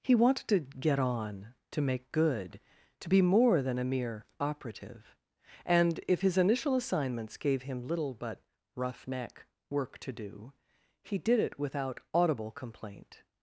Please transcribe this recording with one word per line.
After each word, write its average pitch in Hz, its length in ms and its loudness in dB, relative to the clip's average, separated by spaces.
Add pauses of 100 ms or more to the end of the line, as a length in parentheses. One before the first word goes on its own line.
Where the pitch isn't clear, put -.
He 254 120 6
wanted 247 320 2
to 196 120 2
get 139 400 0
on, 110 540 -2 (160)
to - 120 -4
make 131 300 -2
good, 131 480 -2 (420)
to - 80 -10
be 190 120 6
more 185 400 6
than 127 160 0
a 127 80 0
mere 123 400 -2 (140)
"operative." 110 760 -8 (480)
And 170 440 4
if 180 160 2
his 185 160 2
initial 240 400 2
assignments 127 600 -2
gave 135 260 0
him 127 220 -6
little 147 280 -2
but 113 280 -8 (360)
"rough 127 320 -4
neck" 131 380 -8 (220)
work 143 300 -4
to 131 140 -8
do, 107 400 -10 (500)
he 196 160 -4
did 226 220 2
it - 180 -2
without 135 400 -4 (160)
audible 139 380 2
complaint. 110 680 -14 (200)